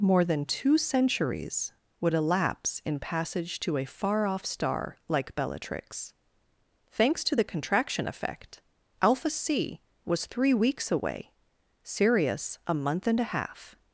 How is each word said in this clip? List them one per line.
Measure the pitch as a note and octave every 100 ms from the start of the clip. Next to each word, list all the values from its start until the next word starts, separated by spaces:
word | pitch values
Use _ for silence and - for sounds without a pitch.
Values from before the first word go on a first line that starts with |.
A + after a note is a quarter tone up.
More | G3 F#3
than | F3 D3+
two | C#3+ - C4+ D4+
centuries | - C4 B3+ - C3+ D#2 - - - _ _ _
would | E3+
elapse | D#3+ D#3 F3+ D#3 - - -
in | - C#3+
passage | - E3 E3 F3+ E3+ -
to | - C#3+
a |
far | C3+ - G3 G#3+
off | G#3 F#3+ -
star | - C3+ C3+ - - -
like | D3+ C3+
Bellatrix. | - C#3 - - - _ - - _ _ _ _ _ _ _ _
Thanks | - A#3+ E4
to | -
the | A#3+
contraction | G3+ E3 - G3+ C#4 - A#2+
effect, | - - - - - _ _ _ _
Alpha | G3 B3+ D#4
C | - - C#4+ D#3 - _ _ -
was | E3+ -
three | - C4+
weeks | A#3+ A#3+ C#4 -
away, | D#3+ D#2 G#1+ - _ _ _ _ _
Sirius | - - G3+ A#3 C#3 G2+ - - -
a |
month | D#3 C#3 E3+ A3+
and | A#3
a |
half. | A3+ D#3 - - - - _